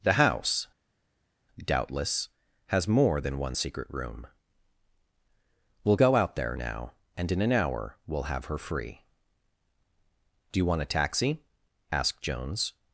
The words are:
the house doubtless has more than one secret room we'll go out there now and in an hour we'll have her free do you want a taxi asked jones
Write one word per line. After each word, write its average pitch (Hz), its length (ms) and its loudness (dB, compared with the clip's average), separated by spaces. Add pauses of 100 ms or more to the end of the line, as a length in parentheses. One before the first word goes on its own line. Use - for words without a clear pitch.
the 92 100 4
house 117 520 2 (920)
doubtless 69 720 -2 (380)
has 92 200 0
more 107 320 4
than 69 200 -4
one 65 180 -4
secret - 360 -6
room 58 360 -8 (1600)
we'll 104 120 6
go 131 220 6
out 101 180 2
there 62 220 -2
now 60 380 -8 (240)
and 90 160 -2
in 90 100 2
an 113 100 2
hour 65 440 0 (100)
we'll 73 280 -4
have 64 100 -6
her 76 120 -4
free - 480 -8 (1500)
do 95 80 2
you 87 60 4
want 85 160 2
a 73 40 -2
taxi 120 560 -2 (480)
asked - 320 -2
jones 69 520 -6 (200)